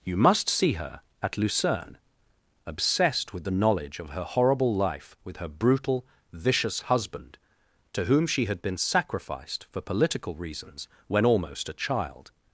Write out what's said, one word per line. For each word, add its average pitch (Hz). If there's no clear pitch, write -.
You 90
must 165
see 160
her 78
at -
Lucerne, 104
obsessed -
with 85
the 92
knowledge 92
of 82
her 87
horrible 127
life 92
with 92
her 87
brutal, 123
vicious 104
husband, -
to 92
whom 147
she 127
had 98
been 95
sacrificed -
for -
political 104
reasons 76
when 104
almost 90
a -
child. 73